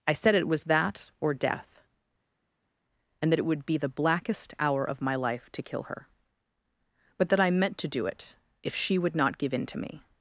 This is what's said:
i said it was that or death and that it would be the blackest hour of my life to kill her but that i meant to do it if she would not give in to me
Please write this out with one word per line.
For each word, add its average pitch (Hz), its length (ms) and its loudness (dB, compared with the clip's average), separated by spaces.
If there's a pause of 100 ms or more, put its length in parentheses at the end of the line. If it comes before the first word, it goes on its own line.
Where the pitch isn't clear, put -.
i 156 60 2
said 208 240 4
it 170 120 4
was 156 180 0
that 160 460 0 (100)
or 151 120 0
death - 480 -4 (1400)
and 156 100 4
that 160 80 4
it - 60 -2
would 156 200 0
be 156 120 0
the 143 120 -2
blackest 165 720 -2
hour 139 260 2
of 139 160 -6
my 135 140 0
life 123 380 -2
to - 100 -8
kill - 200 -8
her - 260 -12 (1080)
but 175 120 2
that 196 100 4
i 185 120 4
meant 190 280 2
to - 80 -6
do 127 180 -2
it - 300 -8 (280)
if - 120 -6
she - 240 0
would 170 160 0
not 139 220 2
give 135 160 -2
in 127 140 -2
to - 100 -10
me - 260 -10 (180)